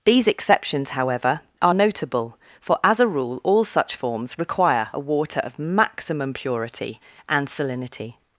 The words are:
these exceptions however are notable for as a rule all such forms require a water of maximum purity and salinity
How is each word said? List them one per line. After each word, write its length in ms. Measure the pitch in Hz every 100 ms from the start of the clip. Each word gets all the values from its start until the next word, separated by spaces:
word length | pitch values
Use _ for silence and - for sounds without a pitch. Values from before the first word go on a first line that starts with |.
these 240 | - 247 220
exceptions 640 | - - 190 - 147 139
however 500 | 135 131 123 127 156 _ _
are 140 | 175
notable 640 | 185 214 202 139 123 117 - _ -
for 180 | - -
as 200 | 190 220
a 60 | 240
rule 340 | 151 123 127
all 240 | - 208
such 300 | 226 160 -
forms 420 | - 123 113 123 -
require 540 | 170 - 175 120 110
a 60 | -
water 400 | 139 147 151 143
of 120 | 127 -
maximum 760 | 156 196 220 - - 156 135
purity 680 | 131 135 120 117 - 117 113 - - -
and 180 | 147 139
salinity 680 | - 139 127 127 - 113 - _